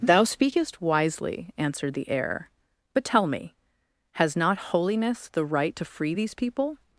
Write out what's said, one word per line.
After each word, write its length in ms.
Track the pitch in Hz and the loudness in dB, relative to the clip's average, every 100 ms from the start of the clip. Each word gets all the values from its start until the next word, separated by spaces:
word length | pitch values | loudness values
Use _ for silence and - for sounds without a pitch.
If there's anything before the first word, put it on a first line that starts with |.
"Thou 220 | 233 180 | 6 6
speakest 600 | 226 - 269 339 320 - | 6 2 0 0 -4 -4
wisely," 680 | 170 156 160 - - - 170 - | 0 2 2 -2 -6 -8 -10 -4
answered 380 | 147 139 143 | -4 -2 -6
the 140 | 139 - | -6 -4
heir. 420 | 135 - 87 - _ _ _ _ | -4 -2 -6 -10 _ _ _ _
"But 100 | 269 | -4
tell 240 | - 233 175 | 2 2 2
me, 280 | 123 - _ _ _ _ _ _ | -2 -6 _ _ _ _ _ _
has 240 | - 160 165 | 0 2 4
not 200 | 165 196 - | 2 0 0
holiness 580 | 175 180 220 226 240 - | 0 0 0 -2 -4 -4
the 160 | - | -4
right 320 | 151 151 156 | 0 0 0
to 100 | - | -4
free 280 | 165 - 151 | -12 -4 -4
these 240 | 170 220 | -2 -4
people?" 440 | - 247 254 285 302 _ | -4 -4 -2 -4 -6 _